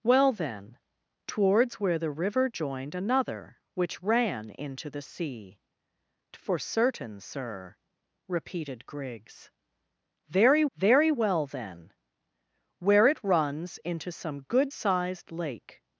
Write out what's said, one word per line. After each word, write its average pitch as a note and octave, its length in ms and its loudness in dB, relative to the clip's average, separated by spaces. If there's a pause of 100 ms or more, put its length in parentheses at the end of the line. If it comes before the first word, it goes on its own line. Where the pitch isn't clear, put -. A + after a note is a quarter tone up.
"Well, C4 280 6
then, A2+ 460 -6 (500)
towards G#3+ 520 2
where F3 200 0
the D#3 120 -2
river G#3 380 0
joined C#3 460 -6
another F#3 600 -2 (160)
which - 280 -2
ran F3+ 500 0
into C#3 380 -8
the C#3+ 120 -8
sea." A#2 580 -8 (760)
"For F3+ 240 -2
certain, C#3 600 -2
sir," G2+ 560 -8 (520)
repeated D#3+ 580 -6
Griggs. B2+ 680 -10 (760)
"Very B3+ 480 4
very C4 360 4
well, G3+ 360 0
then, F#2 460 -10 (840)
where G3+ 280 6
it D4 160 2
runs D#3+ 600 0
into E3+ 260 -4
some C#3+ 300 -6
good C4+ 320 2
sized F3+ 640 -2
lake." D#3+ 500 -8 (180)